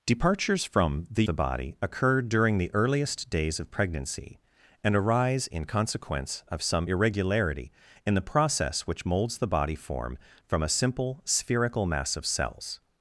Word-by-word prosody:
Departures 185 - +3
from 85 -6 +1
the 110 0 +3
the 95 - 0
body 65 -3 -3
occur 130 0 +2
during 115 -2 +3
the 90 -1 -1
earliest 135 +5 +1
days 80 -6 -1
of - - -10
pregnancy 80 -9 -4 0.4
and 105 -1 +3
arise 125 +6 +3
in 80 -3 -7
consequence 105 - -3
of - - -6
some 85 0 +1
irregularity 100 - +1 0.4
in 105 - +3
the 95 - +2
process 150 +6 +1
which - - -6
molds 105 +7 0
the - - -1
body 75 -1 0
form 65 -3 -8 0.3
from - - 0
a 75 - 0
simple 130 - +1
spherical 120 -5 +2
mass 75 -6 -1
of - - -7
cells. - - -2
105 Hz, 155 wpm, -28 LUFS, 80-125 Hz, 0.4 s, Departures